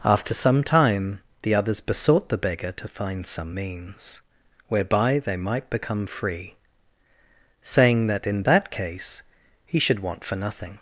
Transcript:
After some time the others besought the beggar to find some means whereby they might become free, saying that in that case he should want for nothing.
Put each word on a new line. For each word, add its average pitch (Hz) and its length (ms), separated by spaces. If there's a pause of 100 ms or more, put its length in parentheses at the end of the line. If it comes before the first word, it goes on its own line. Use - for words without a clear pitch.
After 104 300
some 135 300
time 101 560 (240)
the 107 100
others 104 260
besought - 520
the 107 80
beggar 92 340
to - 160
find 95 380
some 82 280
means 92 720 (460)
whereby 107 500
they 98 200
might 101 320
become 104 360
free, 92 500 (1080)
saying 117 440
that 104 200
in 101 160
that 170 260
case - 520 (440)
he 165 140
should 110 200
want 90 240
for - 120
nothing. 98 460